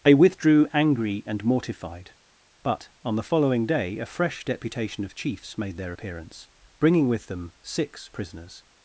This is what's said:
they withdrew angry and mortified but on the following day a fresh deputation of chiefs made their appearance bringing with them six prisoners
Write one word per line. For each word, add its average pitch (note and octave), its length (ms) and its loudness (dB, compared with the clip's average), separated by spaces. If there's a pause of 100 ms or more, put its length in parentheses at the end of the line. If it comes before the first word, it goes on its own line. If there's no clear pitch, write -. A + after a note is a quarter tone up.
they D3 120 10
withdrew D3+ 580 6
angry A#2 540 0
and G#2 160 -6
mortified G2 680 -4 (520)
but - 260 -4 (160)
on A2+ 120 -2
the A2 60 -4
following C3 440 2
day A2 320 -2
a A#2+ 80 -8
fresh - 400 -4
deputation A2+ 600 -6
of F#2+ 100 -12
chiefs - 440 -8
made G2 180 -8
their F2+ 160 -8
appearance F2 580 -12 (320)
bringing D#3+ 280 4
with A#2 200 -2
them F2+ 240 -8 (100)
six - 480 -8
prisoners F2 560 -12 (180)